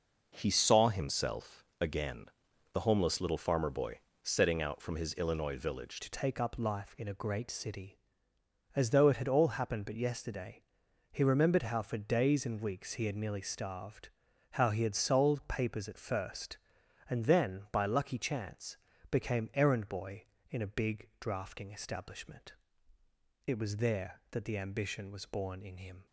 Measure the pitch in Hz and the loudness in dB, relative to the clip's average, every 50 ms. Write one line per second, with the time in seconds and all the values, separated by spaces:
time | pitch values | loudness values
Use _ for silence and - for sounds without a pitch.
0 | _ _ _ _ _ _ - - - 104 - - - - 110 110 113 117 98 95 | _ _ _ _ _ _ -12 -2 0 2 2 2 6 8 8 8 8 6 4 0
1 | 76 69 - - - 62 53 57 - - - - _ _ _ _ 87 80 73 78 | -2 -2 -2 -2 -2 -2 -4 -4 -10 -12 -20 -20 _ _ _ _ -2 -2 0 -2
2 | 73 69 60 57 50 - _ _ _ _ _ _ _ _ _ - - 117 107 104 | -2 -2 -6 -10 -14 -18 _ _ _ _ _ _ _ _ _ 0 2 4 4 6
3 | 90 80 - - 92 82 80 78 - - 85 82 80 73 65 69 62 57 57 - | 4 2 2 0 0 0 -2 0 2 2 2 2 2 0 -2 -2 -4 -4 -6 -12
4 | _ _ _ _ _ - - - 95 85 82 80 78 73 71 - - - 85 78 | _ _ _ _ _ -4 2 4 4 4 4 0 -2 -4 -4 -6 -6 -6 -4 -4
5 | 82 78 - - 87 82 80 78 78 73 69 64 71 78 67 64 62 - - - | -4 -4 -4 -2 -2 0 0 0 -2 -4 -4 -2 -4 -4 -4 -4 -10 -10 -10 -12
6 | - - - - - 135 - - 120 117 - - 117 110 104 101 98 - - - | -10 -10 -6 -4 -2 -2 -2 -2 -4 -4 -2 -2 -2 -2 -2 -4 -8 -12 -12 -8
7 | 113 104 98 - - 107 101 104 120 - - - - 113 98 98 92 95 - _ | -8 -8 -6 -4 -2 -2 -2 -2 -4 -6 -8 -8 -8 -8 -8 -8 -12 -14 -18 _
8 | _ _ _ _ _ _ _ _ _ _ _ _ _ _ _ 139 131 110 139 139 | _ _ _ _ _ _ _ _ _ _ _ _ _ _ _ 0 2 4 6 8
9 | 147 147 131 - 123 135 127 147 165 135 107 - 123 - 120 107 98 - 107 110 | 8 8 6 4 0 2 4 4 4 4 2 -2 -2 -2 -2 -4 -4 -6 -4 -2
10 | 120 123 120 - - 123 101 98 92 104 - - _ _ _ _ _ _ _ _ | -2 -2 -2 -4 -8 -6 -6 -6 -8 -10 -14 -18 _ _ _ _ _ _ _ _
11 | _ _ - - 139 135 131 139 156 175 175 180 135 104 117 113 107 - - 110 | _ _ 0 2 4 4 6 6 6 6 6 4 2 2 -2 -2 -2 -2 -4 -6
12 | 107 - 117 117 127 139 147 139 - 120 113 104 113 107 92 92 - - - - | -2 0 2 4 4 4 4 2 0 -4 -4 -2 -4 -4 -4 -6 -10 -10 -6 -2
13 | 120 104 101 107 107 107 104 101 95 - - - 113 95 92 92 98 104 - - | -2 -2 -2 -2 -2 -2 -4 -4 -6 -6 -6 -6 -6 -6 -6 -8 -10 -12 -14 -16
14 | - - _ _ _ _ _ _ _ _ - - 127 113 104 110 113 110 98 - | -20 -20 _ _ _ _ _ _ _ _ 2 2 4 4 4 2 2 2 0 -2
15 | - - 139 131 143 147 147 139 - - - - 127 113 - 113 101 - 98 - | 0 4 4 6 6 6 4 2 -2 -4 -2 0 0 0 -2 -4 -8 -8 -12 -14
16 | - - 127 107 92 - - - - - - - _ _ _ _ _ _ _ _ | -6 -2 -2 -2 -2 -4 -8 -12 -12 -12 -14 -20 _ _ _ _ _ _ _ _
17 | - - 123 120 110 123 170 180 135 98 95 98 101 - - 107 101 101 113 139 | -6 -4 -2 0 4 6 6 6 6 2 -4 -10 -12 -2 0 2 2 4 2 0
18 | 139 - 131 117 - - 151 127 101 - - _ - - - _ _ _ _ _ | 0 0 -6 -6 -4 -4 -4 -4 -6 -8 -12 _ -14 -14 -14 _ _ _ _ _
19 | - - - 131 - - 123 117 110 - - 139 143 143 131 117 104 - 101 90 | -6 -2 -2 0 2 2 0 0 0 -2 2 4 4 4 4 2 0 -4 -6 -6
20 | 92 98 98 101 - _ _ _ _ _ - 123 107 98 - - 110 110 110 104 | -6 -6 -12 -12 -16 _ _ _ _ _ -4 -4 -4 -2 0 0 0 0 0 -4
21 | - - _ _ - 117 101 95 95 - - - 104 98 104 - - - 98 90 | -10 -20 _ _ -6 -4 -4 -4 -6 -10 -12 -12 -12 -12 -12 -12 -8 -8 -8 -8
22 | 92 - 95 - - - - - _ - - _ _ _ _ _ _ - - _ | -8 -12 -14 -14 -14 -14 -16 -16 _ -20 -20 _ _ _ _ _ _ -20 -20 _
23 | _ _ _ _ _ _ _ _ _ - 131 107 110 101 104 104 117 117 110 95 | _ _ _ _ _ _ _ _ _ -4 -2 -2 -2 -4 -2 0 0 2 2 0
24 | 92 - - - _ _ - 120 101 - 107 101 95 98 98 110 104 - - - | -2 -8 -12 -18 _ _ -8 -6 -4 -4 -4 -4 -4 -4 -4 -4 -4 -4 -6 -8
25 | 101 98 101 98 - - - 107 95 95 92 92 101 98 92 90 92 92 90 92 | -10 -10 -10 -12 -12 -6 -4 -4 -4 -4 -6 -10 -12 -14 -14 -14 -14 -14 -14 -18
26 | - _ | -20 _